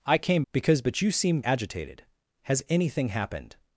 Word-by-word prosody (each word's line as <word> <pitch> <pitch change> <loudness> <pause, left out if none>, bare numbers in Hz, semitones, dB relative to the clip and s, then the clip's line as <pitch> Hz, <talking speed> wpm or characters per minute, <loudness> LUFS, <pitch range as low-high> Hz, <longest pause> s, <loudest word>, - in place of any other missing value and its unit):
"I - - +5
came 170 0 +1
because 145 +1 +3
but 125 +7 -1
you 210 - +3
seem 180 -5 +2
agitated. 120 -6 -4 0.4
Has 135 0 0
anything 160 -6 0
happened?" - - -7
150 Hz, 160 wpm, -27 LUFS, 130-175 Hz, 0.4 s, I